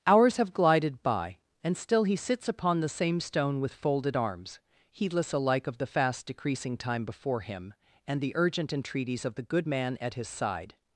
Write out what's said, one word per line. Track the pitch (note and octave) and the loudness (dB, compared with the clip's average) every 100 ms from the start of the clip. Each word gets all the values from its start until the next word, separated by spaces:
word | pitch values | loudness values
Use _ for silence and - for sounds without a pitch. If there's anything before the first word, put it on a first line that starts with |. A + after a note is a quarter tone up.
| - | 8
Hours | G#3 A#3+ - | 8 8 4
have | G#3 | -2
glided | F#3+ E3 D#3+ D3+ B2+ | 4 6 6 4 -2
by, | C3+ G#2 E2+ F#2 _ _ | 0 0 -2 -10 _ _
and | E3 | -4
still | - - A3+ | -4 2 2
he | G3+ | 4
sits | G3 - B3 - | 0 0 -2 -2
upon | - F3+ E3+ | -2 0 0
the | D#3+ | -2
same | - E3+ E3+ | 0 0 0
stone | - D#3 C#3+ C#3 | -2 0 0 0
with | C3+ | -2
folded | - D3+ C#3+ C#3 | -2 0 0 0
arms, | C3 A2+ F2+ F2+ - _ _ _ | 0 -2 -4 -12 -18 _ _ _
heedless | - G3 F3 D#3 | -4 0 0 0
alike | C#3+ C3 C3 C#3+ | 0 2 2 0
of | A#2+ | -6
the | C3+ | -2
fast | D#3+ C3 B2+ | 2 0 0
decreasing | - B2+ D3+ C3 C3+ A#2+ | -10 -6 -4 -4 -4 -6
time | B2 A#2 | -4 -4
before | A2 - C#3 A#2+ | -4 -6 -4 -4
him, | F2+ G2 F#2 - _ _ - | -6 -10 -10 -16 _ _ -6
and | C#3+ | -4
the | C3+ | -2
urgent | - F3 F3 D#3 | 0 0 0 -4
entreaties | C#3+ B2+ C#3 B2+ B2 | -4 -4 -4 -2 -2
of | B2+ | -4
the | A2+ | -6
good | B2 E3 | -2 -2
man | D#3+ C3+ B2+ B2+ | 0 -2 -2 -4
at | A#2+ | -6
his | B2 A2 | -6 -10
side. | - A2+ F2 G2 - _ | -4 -4 -4 -8 -18 _